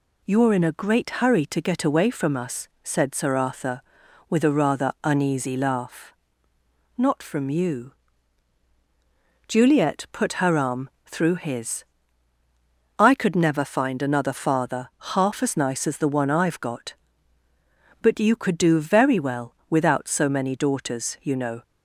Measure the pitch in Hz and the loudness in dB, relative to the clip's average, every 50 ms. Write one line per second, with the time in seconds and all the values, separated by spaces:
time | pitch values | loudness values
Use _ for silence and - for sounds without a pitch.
0 | _ _ _ _ _ - 190 226 240 226 208 185 170 165 156 - - 196 220 247 | _ _ _ _ _ 0 2 4 4 4 4 4 2 0 0 -2 -2 0 0 0
1 | - - - - 240 254 247 180 143 - - 170 - - 175 - - 156 143 156 | 0 -2 -4 0 2 2 2 2 0 -2 -4 -4 -2 -2 -4 0 0 2 2 2
2 | 185 240 - - - 156 143 127 120 127 - - - _ _ _ _ - - 175 | 2 2 0 0 -2 -2 -2 -2 -6 -8 -10 -12 -12 _ _ _ _ -6 -2 0
3 | 147 135 - - - 139 135 131 131 131 - - - 131 123 127 _ _ _ _ | -2 0 -2 -4 -2 0 0 0 -2 -2 -4 -6 -6 -6 -6 -6 _ _ _ _
4 | _ _ - - _ _ 175 156 160 151 143 147 147 139 139 127 139 131 - _ | _ _ -20 -20 _ _ -2 2 2 2 2 2 2 2 2 0 -2 -4 -4 _
5 | - 156 147 143 143 139 135 131 123 135 131 127 139 135 131 123 123 - - - | -2 0 2 2 2 0 -2 -2 -4 -4 -4 -2 -2 0 -2 -2 -6 -8 -16 -20
6 | - - _ _ _ _ _ _ _ _ _ _ _ _ _ _ _ _ _ - | -20 -20 _ _ _ _ _ _ _ _ _ _ _ _ _ _ _ _ _ 0
7 | 247 277 - _ - - - 147 139 135 143 165 185 180 147 120 120 131 _ _ | 0 0 0 _ -8 -8 -6 -4 -4 -2 -2 -2 -2 -2 -4 -6 -10 -14 _ _
8 | _ _ _ _ _ _ _ _ _ _ _ _ _ _ _ _ _ _ _ _ | _ _ _ _ _ _ _ _ _ _ _ _ _ _ _ _ _ _ _ _
9 | _ _ _ _ _ _ _ _ _ - - 220 233 254 302 285 170 147 - - | _ _ _ _ _ _ _ _ _ 0 2 4 6 6 6 4 4 2 -2 -6
10 | - _ - - 226 185 - - 185 180 165 151 135 127 123 127 131 - _ _ | -16 _ -4 -4 -4 -4 -2 0 0 2 2 2 0 -2 -4 -6 -8 -10 _ _
11 | _ _ - - 170 160 180 170 - 160 131 120 113 - - - - _ _ _ | _ _ -4 0 0 0 0 0 -4 -6 -6 -6 -6 -8 -10 -10 -12 _ _ _
12 | _ _ _ _ _ _ _ _ _ _ _ _ _ _ _ _ _ _ _ - | _ _ _ _ _ _ _ _ _ _ _ _ _ _ _ _ _ _ _ 6
13 | 208 240 269 - - 202 - 180 165 156 139 147 139 - - 147 131 131 131 123 | 6 6 6 6 2 0 2 4 2 2 2 0 -4 -2 -2 -4 -2 -2 -2 -2
14 | 143 139 147 143 135 139 127 - - 156 135 131 123 120 131 127 127 - _ _ | -2 0 0 0 0 -2 -6 -2 -2 0 0 0 0 -2 -6 -8 -8 -12 _ _
15 | - - - 196 185 202 202 - 262 240 - 165 143 131 135 - - 165 143 - | -12 -4 0 2 2 2 0 -2 -4 -2 0 0 -2 -2 -2 -2 -4 -6 -2 -2
16 | 160 147 143 147 139 139 147 165 185 175 - - - 120 117 - _ - - _ | -2 0 0 0 0 2 0 0 0 -2 -4 -6 -8 -8 -8 -8 _ -18 -20 _
17 | _ _ _ _ _ _ _ _ _ _ _ _ _ _ _ _ _ _ _ _ | _ _ _ _ _ _ _ _ _ _ _ _ _ _ _ _ _ _ _ _
18 | - 226 - - 220 214 226 - - 190 175 165 185 165 165 160 151 156 - 214 | 0 0 2 2 0 0 0 0 -2 -4 -2 2 2 4 4 2 0 2 4 4
19 | 254 285 262 180 139 135 123 123 120 - _ _ _ _ 160 160 175 165 143 - | 4 4 2 0 0 -4 -6 -6 -8 -12 _ _ _ _ 0 2 4 2 2 0
20 | - - - - 151 139 139 139 131 135 131 - 151 143 139 127 _ - 123 117 | -2 -6 -2 0 0 0 0 0 -2 -4 -2 -2 0 0 0 -2 _ -8 -8 -6
21 | - - - _ _ 151 135 131 127 117 117 117 _ _ _ _ | -6 -8 -10 _ _ -4 -4 -2 -2 -4 -6 -8 _ _ _ _